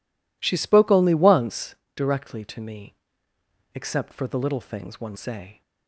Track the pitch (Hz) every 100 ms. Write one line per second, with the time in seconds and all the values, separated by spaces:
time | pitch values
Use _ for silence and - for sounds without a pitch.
0 | _ _ _ _ - 175 - 214 214 196
1 | 180 160 185 165 117 - - - _ -
2 | 139 139 - 113 104 - 110 107 101 _
3 | _ _ _ _ _ _ _ 135 - 147
4 | 143 - 127 131 139 135 - 104 98 -
5 | 110 101 - 110 92 - _ _